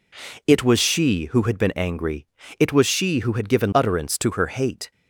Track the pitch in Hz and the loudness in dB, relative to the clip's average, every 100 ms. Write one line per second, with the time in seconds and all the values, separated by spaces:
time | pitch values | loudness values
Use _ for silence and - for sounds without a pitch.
0 | _ - - - - 143 123 117 - - | _ -20 -18 -6 2 4 6 2 2 0
1 | 151 90 76 123 113 101 101 - 90 85 | 0 0 0 0 0 0 -2 -2 -6 -4
2 | 80 76 _ _ - - 151 139 131 - | -6 -6 _ _ -20 -2 2 4 2 0
3 | 190 143 113 113 107 123 107 135 120 87 | -2 -2 -2 -4 0 0 2 0 0 -2
4 | 76 - 117 95 82 127 131 - - _ | -4 -4 -2 -2 -4 -2 -6 -6 -18 _